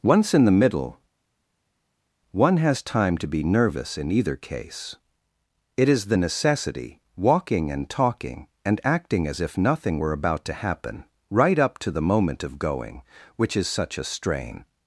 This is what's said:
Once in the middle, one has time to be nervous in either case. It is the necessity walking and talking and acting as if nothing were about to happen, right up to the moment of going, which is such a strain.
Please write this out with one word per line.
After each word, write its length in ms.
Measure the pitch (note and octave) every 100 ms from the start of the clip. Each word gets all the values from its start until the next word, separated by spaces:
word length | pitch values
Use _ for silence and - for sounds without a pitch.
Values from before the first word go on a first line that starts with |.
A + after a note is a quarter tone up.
Once 300 | G#2 F#3+ G#3
in 120 | E3
the 60 | A2+
middle, 480 | F#2+ B2 D2+ B1+ - _ _ _ _ _ _ _ _ _ _ _ _ _
one 260 | F#2 C#3+ F3+
has 240 | D#3+ -
time 340 | - A2+ F#2+ E2+
to 100 | D#2
be 160 | D#2
nervous 540 | D2+ G#2+ A#2 C#2+ A#1+ -
in 140 | D2
either 260 | G#2+ D2+ C2+
case. 600 | - B1+ - - - - _ _ _ _ _ _ _
It 140 | - C3
is 180 | C3+ G2+
the 120 | G2+
necessity 840 | F2 - D3+ D3 - B1+ A#1 - _ -
walking 540 | G2+ E3 - F#2+ D2+
and 180 | C#2 C#2
talking 600 | - B2 A#2 B1+ B1 - _
and 160 | F#2+ G#2
acting 460 | C3 E3+ _ G2+ D#2
as 120 | D2
if 160 | E2 -
nothing 440 | G2+ D#3 G#2 D#2
were 140 | D#2
about 300 | D2+ E2+ D#2+
to 100 | -
happen, 500 | D2+ G2+ E2 - - - _ _
right 300 | G#2 D#3+ E3
up 180 | C3 -
to 120 | G#2
the 100 | D#2
moment 420 | E2 G#2+ F2 C2
of 140 | C#2+ C#2+
going, 460 | D#2+ C2+ A1+ G#1+ _ - - -
which 180 | A2+
is 120 | G#2+ F2
such 320 | - E2 -
a 60 |
strain. 600 | - - F#2+ D2 A#1 G1+ - _